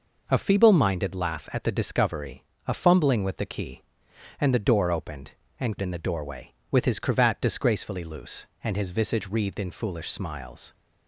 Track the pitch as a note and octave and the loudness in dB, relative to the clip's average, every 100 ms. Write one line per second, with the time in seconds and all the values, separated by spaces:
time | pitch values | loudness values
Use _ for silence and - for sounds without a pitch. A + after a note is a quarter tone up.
0 | _ _ - C3 - G3 A3 F3+ G#2 F#2 | _ _ -2 0 2 6 8 8 4 2
1 | F#2+ F#2 E2+ D#2+ - A#2+ - G2 - - | -2 -2 -4 -4 -6 -4 -2 0 0 2
2 | G#2+ D#2 C#2+ - _ _ - A#2+ F3 F3+ | 0 0 -8 -10 _ _ -6 2 4 6
3 | D3 A#2 F#2+ - G2+ - D2+ B1+ _ _ | 4 2 0 -4 -6 -6 -8 -10 _ _
4 | _ - - - C#3 B2 G#2 G#2+ F2 E2 | _ -20 -20 -2 0 2 4 2 2 0
5 | - C#2+ - _ _ _ B2 G2+ F#2 F2 | -4 -12 -14 _ _ _ -4 -2 -4 -2
6 | F#2 E2 C#2+ C2 - _ _ C3 - A2+ | -4 -4 -6 -10 -14 _ _ 2 2 0
7 | - A#2 A#2+ G#2 B2 - B2+ G#2+ - F#2 | 0 2 2 2 -2 0 0 0 -4 -6
8 | E2 D2+ - - - _ A#2 G2 F#2 F#2+ | -6 -10 -6 -8 -8 _ -4 -2 -2 -2
9 | A2 A2+ G2+ A2 G2+ F#2 F#2 - G#2+ E2 | 0 -2 -2 -2 -2 -2 -6 -4 -4 -4
10 | - - F2 D2 B1+ A#1 - _ _ _ | -4 -4 -4 -8 -10 -10 -10 _ _ _